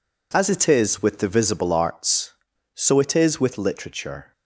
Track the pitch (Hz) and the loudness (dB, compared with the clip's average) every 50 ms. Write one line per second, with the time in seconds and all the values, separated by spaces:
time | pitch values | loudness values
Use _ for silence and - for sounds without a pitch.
0 | _ _ _ _ _ _ - 170 202 208 196 - - - 147 120 110 98 - - | _ _ _ _ _ _ 0 0 2 2 0 0 4 4 4 4 4 0 -2 0
1 | - 104 - - 107 98 92 117 113 107 104 80 92 87 85 82 85 82 - - | -2 -2 0 0 -4 0 2 0 2 2 -2 -2 -2 0 2 0 0 0 -4 -6
2 | - - - - - - _ _ _ _ _ _ _ _ _ - - - 139 139 | -4 -4 -4 -4 -4 -10 _ _ _ _ _ _ _ _ _ -4 0 2 2 2
3 | 139 - - 165 165 160 147 - 131 120 - - 98 95 - - - 90 - - | 2 2 2 2 2 2 2 0 -2 -2 -2 -2 -4 -4 -4 -4 -12 -12 -12 -12
4 | - 73 69 71 - _ _ _ _ | -12 -10 -12 -14 -16 _ _ _ _